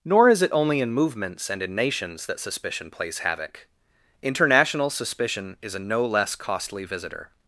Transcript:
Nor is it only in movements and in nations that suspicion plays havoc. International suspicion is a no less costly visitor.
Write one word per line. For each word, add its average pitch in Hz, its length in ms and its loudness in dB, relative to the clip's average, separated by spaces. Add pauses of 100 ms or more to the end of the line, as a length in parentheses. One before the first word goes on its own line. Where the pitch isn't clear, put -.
Nor 214 260 8
is 214 120 6
it 185 100 4
only 151 280 2
in 117 140 -2
movements 117 560 -2
and 95 120 -4
in 92 140 -6
nations 101 520 -2
that - 140 -6
suspicion - 500 -8
plays 85 300 -8
havoc. 80 480 -6 (560)
International 143 680 4
suspicion 110 720 -4
is 101 140 -10
a 95 40 -6
no 110 260 0
less 104 300 2
costly 98 500 -6
visitor. 87 440 -10 (180)